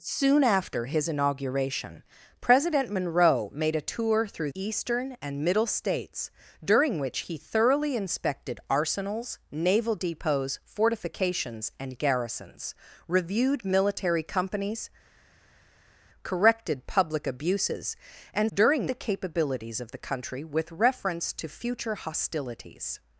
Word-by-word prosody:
Soon 280 +1 +4
after 190 - +2
his 155 +2 0
inauguration 135 -3 -1 0.4
President 275 +1 +5
Monroe 175 - +3
made 155 +2 0
a 155 - +1
tour 225 +6 +1
through 160 -8 -4
Eastern 240 - -2
and 145 0 -4
Middle 210 +7 +3
States, - - -2 0.3
during 280 - +5
which 135 -3 -2
he 165 -3 -6
thoroughly 265 - +2
inspected 150 - -3
arsenals, 195 - -1
naval 195 +9 +2
depots, 155 -7 -1
fortifications 180 - -1
and 130 -2 -8
garrisons; 125 -5 -2 0.3
reviewed 210 +9 +1
military 190 -3 +2
companies, 200 +5 -2 1.3
corrected 200 - +3
public 160 -6 +1
abuses, 175 +10 -1 0.4
and 215 +1 +2
during 265 +9 +5
the 255 +1 -3
capabilities 155 - -2
of 120 -2 -9
the - - -11
country 130 +1 -5
with 160 +1 -3
reference 195 -5 +1
to 160 - -6
future 235 +6 -4
hostilities. 155 - -4
180 Hz, 110 wpm, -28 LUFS, 145-220 Hz, 1.3 s, President